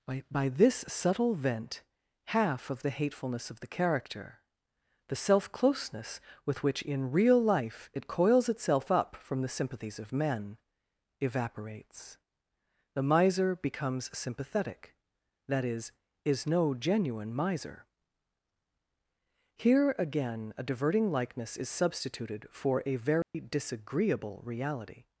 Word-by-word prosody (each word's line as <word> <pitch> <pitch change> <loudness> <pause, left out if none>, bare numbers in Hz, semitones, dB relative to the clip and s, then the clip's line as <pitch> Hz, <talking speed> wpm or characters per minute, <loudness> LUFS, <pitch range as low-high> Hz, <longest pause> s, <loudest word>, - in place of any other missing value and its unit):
By 130 +1 -6
by 140 -2 +1
this 220 - +5
subtle 225 +6 +2
vent 130 - -3 0.4
half 190 - +1
of 135 -2 -5
the 145 - 0
hatefulness 135 -4 -4
of 115 - -15
the - - -12
character, 165 -8 -2 0.7
the - - -3
self 195 +6 +4
closeness 265 +2 0 0.3
with 140 -3 -3
which 140 -1 +1
in 135 -3 -3
real 235 - +7
life 185 - 0
it 135 - -7
coils 235 +7 +5
itself 155 -12 +1
up 180 -2 +2
from 130 -2 -4
the 130 - -2
sympathies 110 -5 -5
of 110 -1 -11
men, 130 -7 -2 0.6
evaporates. 115 -5 -6 0.8
The 135 - 0
miser 185 +5 +5
becomes 135 -5 -4
sympathetic; 140 - -5 0.5
that 135 -1 0
is, 115 -2 -4 0.3
is 145 -1 +1
no 160 -2 +3
genuine 125 - -1
miser. 160 +7 -3 1.7
Here 270 +3 +5
again 125 -10 -3
a 130 - -6
diverting 150 - +1
likeness 125 -3 -3
is 130 - -3
substituted 125 -11 -2
for 135 -1 0
a 135 - 0
very 155 +6 0
disagreeable 130 - -2
reality. 120 -4 -6
135 Hz, 125 wpm, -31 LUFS, 125-175 Hz, 1.7 s, real